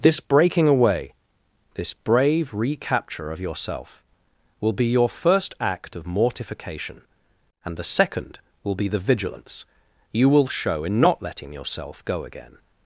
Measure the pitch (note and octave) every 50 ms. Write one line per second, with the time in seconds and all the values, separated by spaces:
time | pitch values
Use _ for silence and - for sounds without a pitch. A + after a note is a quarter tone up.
0 | - D#3+ D#3 - _ _ C#3 D3 E3+ F3 - F3 D#3 D3+ C#3+ B2+ A#2+ A2 F#2 D#2
1 | C#2 C#2 _ _ _ _ _ _ _ _ _ _ _ _ _ - F2+ - - _
2 | _ A2 A2+ B2 C3+ C#3+ D#3 E3 D#3+ C3 G#2+ G2+ A2+ C3+ D3+ C#3+ - - C#3 A#2+
3 | - - - - D#2 D#2 D#2+ E2 F#2 F2 D#2 - - - E2+ C2 C2 - - _
4 | _ _ _ _ _ _ _ _ _ _ _ _ - A2 G2+ G#2 B2 A#2 A#2+ B2
5 | A#2+ A#2 - - - E3 F#3+ G3 - - - _ A#2+ G#2 F#2 - - - - F2
6 | E2 F2 F2 G2 A2+ B2 - - A2 - A2 - - - D#2+ D2 - - - -
7 | _ _ _ _ _ _ _ _ _ _ _ _ _ F2 E2+ E2+ F2 - - -
8 | G3 - - - - - - - _ _ _ _ _ G2+ G2 F#2 G#2 G2 G2+ G2
9 | F#2+ A#2 B2+ G#2 G2+ E2+ B1 A#1+ - - - - - _ _ _ _ _ _ _
10 | _ _ - A2+ B2+ C#3 C#3+ D3 C#3 B2+ - - - G2+ E2 D2+ D#2 F2+ G2+ A2+
11 | C#3+ F3+ E3 - - F2 - - D2 C#2+ D2 C#2+ C2+ - - - D2 D2 - -
12 | _ - F#2 E2+ C#2+ B1+ C2+ C2+ A#1+ A#1 A1+ _ _ _ _ _ _